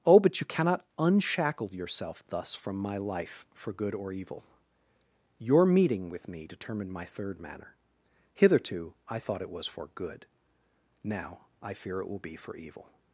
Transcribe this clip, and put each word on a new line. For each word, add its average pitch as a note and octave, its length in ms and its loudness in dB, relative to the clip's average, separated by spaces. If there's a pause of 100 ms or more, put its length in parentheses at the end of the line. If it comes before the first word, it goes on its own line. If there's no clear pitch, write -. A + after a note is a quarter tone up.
Oh, F3+ 140 12
but G3 200 4
you - 60 -2
cannot F3 400 0 (120)
unshackle D#3+ 720 2
yourself F2 560 -8
thus - 280 -6
from G2 220 -8
my G2+ 200 -4
life G2 560 -6
for - 200 -10
good G2+ 200 -4
or G2 180 -6
evil F#2+ 320 -10 (1000)
your C#3+ 220 8
meeting C#3 460 4
with F2 160 -10
me E2 180 -10
determined F#2+ 480 -10
my F#2+ 140 -8
third G2 340 -8
manner. - 380 -16 (560)
Hitherto F#2 600 4 (140)
I A2+ 120 -6
thought G2+ 220 -4
it F2 80 -8
was C#2+ 180 -8
for - 280 -12
good; - 300 -10 (760)
now F#2 440 -8 (160)
I G#2 120 -10
fear F#2+ 280 -8
it F#2 80 -8
will G2 100 -8
be D#2+ 160 -12
for - 220 -14
evil." - 320 -18 (240)